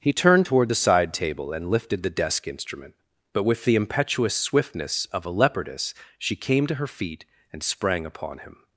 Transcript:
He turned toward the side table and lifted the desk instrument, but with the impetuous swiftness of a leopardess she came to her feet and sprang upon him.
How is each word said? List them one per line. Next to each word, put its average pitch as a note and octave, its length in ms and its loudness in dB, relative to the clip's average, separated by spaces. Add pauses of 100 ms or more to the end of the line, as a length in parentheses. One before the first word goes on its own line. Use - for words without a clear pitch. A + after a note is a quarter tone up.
He C#3+ 100 2
turned F3+ 360 6
toward B2 260 4
the A#2 60 0
side F2+ 400 4
table D2 400 -4
and E2+ 160 -6
lifted G#2+ 320 -2
the F#2 80 -4
desk E2 360 -4
instrument, C#2 500 -12 (360)
but G2+ 120 -2
with A2+ 200 0
the A#2 120 4
impetuous A2 580 0
swiftness - 800 -2
of F2+ 120 -4
a F2 60 -8
leopardess F2 640 0 (240)
she - 180 -4
came C#3 300 0
to D3+ 100 -4
her C#3 120 -6
feet E2 380 -8 (260)
and D#2+ 100 -12
sprang F2+ 420 -2
upon D2 360 -10
him. - 240 -20 (140)